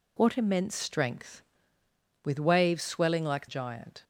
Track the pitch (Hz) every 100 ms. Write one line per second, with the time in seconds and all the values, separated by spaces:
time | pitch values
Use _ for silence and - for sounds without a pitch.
0 | _ - 226 254 214 185 185 - - -
1 | 127 - - - _ _ _ _ _ _
2 | _ _ 147 139 151 175 175 170 - -
3 | 165 165 156 143 - 139 123 117 - -